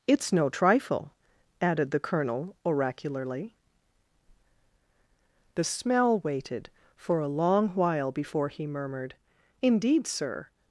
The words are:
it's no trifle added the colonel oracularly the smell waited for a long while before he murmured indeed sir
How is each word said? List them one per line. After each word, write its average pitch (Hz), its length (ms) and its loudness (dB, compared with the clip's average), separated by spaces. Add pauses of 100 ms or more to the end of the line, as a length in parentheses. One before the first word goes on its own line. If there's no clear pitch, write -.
it's 277 260 2
no 160 160 4
trifle 180 640 2 (480)
added 156 320 0
the 151 80 0
colonel 147 560 -4 (100)
oracularly 135 840 -4 (2000)
the 165 100 0
smell 247 540 2
waited 135 500 -6 (260)
for 170 240 0
a 147 80 -2
long 175 420 2
while 165 440 0
before 143 340 -2
he 151 180 -8
murmured 135 500 -8 (480)
indeed 247 440 4
sir - 420 -6 (220)